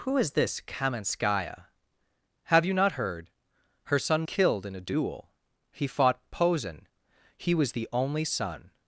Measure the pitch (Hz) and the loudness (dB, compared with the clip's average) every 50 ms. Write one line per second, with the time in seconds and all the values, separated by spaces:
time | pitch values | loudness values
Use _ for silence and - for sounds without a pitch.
0 | - 262 277 277 208 143 - 156 127 - - - - - - - 139 135 127 113 | -2 0 0 2 0 2 2 0 0 0 -2 -8 -10 -10 -6 -4 -2 -2 -2 -2
1 | 101 - - - - 104 101 98 90 82 85 - - _ _ _ _ _ _ _ | -6 -6 -4 -2 0 0 0 0 -2 -4 -10 -14 -18 _ _ _ _ _ _ _
2 | _ _ _ _ _ _ _ _ _ - 170 165 165 185 190 185 196 196 - - | _ _ _ _ _ _ _ _ _ 4 4 4 4 4 0 2 2 0 0 -2
3 | 113 95 87 82 85 _ _ _ _ _ _ _ _ _ _ _ _ - 143 135 | -4 -4 -4 -6 -12 _ _ _ _ _ _ _ _ _ _ _ _ 0 0 0
4 | - - 160 160 160 - - - 190 160 117 101 95 101 95 95 92 - 135 156 | 2 2 0 0 0 -4 0 2 4 4 4 0 -4 -6 -8 -8 -6 -4 -2 0
5 | 139 92 71 - - _ _ _ _ _ _ _ _ _ _ - 143 131 - - | 0 -2 -4 -6 -12 _ _ _ _ _ _ _ _ _ _ -6 -6 -4 0 4
6 | 135 127 - _ _ _ - - 175 175 175 151 113 92 78 76 - _ _ _ | 4 4 4 _ _ _ -2 0 2 2 2 0 -2 -6 -10 -12 -18 _ _ _
7 | _ _ _ _ _ _ _ _ - 170 175 160 147 117 - 120 113 - - 123 | _ _ _ _ _ _ _ _ -2 0 2 2 2 0 0 -4 -4 -2 -2 -2
8 | 131 139 147 156 156 - - - 110 90 80 - - 92 _ _ _ | 0 0 -2 -4 -4 -4 -4 -4 -4 -4 -6 -10 -14 -20 _ _ _